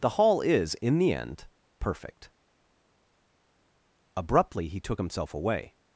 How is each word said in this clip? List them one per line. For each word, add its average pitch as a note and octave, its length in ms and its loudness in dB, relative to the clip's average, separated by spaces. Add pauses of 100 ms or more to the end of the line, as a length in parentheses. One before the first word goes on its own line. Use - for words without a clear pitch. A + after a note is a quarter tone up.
The B2+ 80 2
hall G#3+ 320 4
is, F2 400 2
in B2+ 160 2
the F3 160 4
end, B1 340 -8 (320)
perfect." - 520 -8 (1900)
Abruptly F#2 500 0
he F2+ 140 -8
took - 180 -4
himself E2 380 -4
away. F2 400 -4 (200)